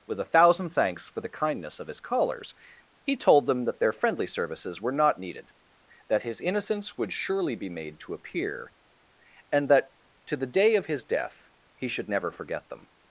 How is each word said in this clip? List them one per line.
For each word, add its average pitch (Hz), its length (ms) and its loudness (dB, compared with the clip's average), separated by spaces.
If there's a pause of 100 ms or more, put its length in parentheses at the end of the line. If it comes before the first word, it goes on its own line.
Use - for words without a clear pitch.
With 101 120 -4
a 98 60 -2
thousand 170 460 6
thanks 95 380 0
for - 120 -6
the 92 80 -8
kindness 113 500 -4
of 80 80 -8
his 78 140 -10
callers, 113 540 -2 (480)
he 277 120 0
told 147 300 6
them 127 200 0
that 117 140 -2
their 113 140 2
friendly 147 340 0
services 85 540 -6
were 120 100 -2
not 147 280 2
needed; 92 320 -12 (560)
that 107 160 2
his 117 180 -6
innocence 208 560 -2
would 110 160 -2
surely 185 420 -2
be 95 140 -6
made 80 300 -8
to - 160 -8
appear; 80 580 -6 (760)
and 143 180 2
that, 135 240 6 (320)
to - 100 -4
the 131 120 -4
day 196 280 4
of 190 120 0
his 151 160 -4
death, - 480 -4 (240)
he - 120 -6
should 113 220 -4
never 87 220 0
forget 78 380 -8
them. - 180 -16 (240)